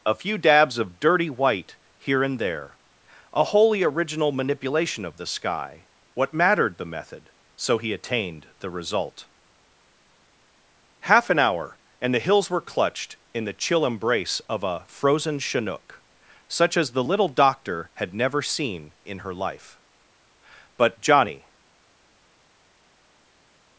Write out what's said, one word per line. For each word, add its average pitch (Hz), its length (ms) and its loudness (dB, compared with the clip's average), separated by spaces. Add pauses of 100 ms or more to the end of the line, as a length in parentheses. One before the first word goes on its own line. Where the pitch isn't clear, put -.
A 107 100 2
few 202 240 -6
dabs 151 400 6
of 92 200 -4
dirty 170 300 2
white, 120 480 0 (180)
here 135 280 0
and 135 160 -2
there, 80 400 -6 (540)
a 147 120 2
wholly 214 380 4
original 156 480 -2
manipulation 135 760 -4
of 82 120 -10
the 85 100 -10
sky 78 580 -6 (280)
what 131 200 -2
mattered 160 440 2
the 87 80 -8
method, 78 440 -12 (260)
so - 220 0
he 110 160 -4
attained 92 540 -6 (120)
the 98 120 -8
result? 87 560 -6 (1700)
Half 233 280 4
an - 80 4
hour, 98 400 0 (240)
and 127 140 0
the 120 40 2
hills 190 300 2
were 175 120 -2
clutched - 560 -4 (160)
in 113 120 -4
the 101 80 -6
chill 165 320 0
embrace 113 540 -2 (100)
of 107 140 -4
a 90 240 -4
"frozen 151 500 0
chinook" - 680 -6 (440)
such - 300 0
as 139 160 -2
the 127 100 0
Little 185 260 0
Doctor 127 680 0
had 92 180 -6
never 131 280 -2
seen 90 520 -6 (100)
in 98 140 -12
her 92 160 -10
life. 87 480 -8 (960)
But 113 240 2
Johnny 117 480 2 (2250)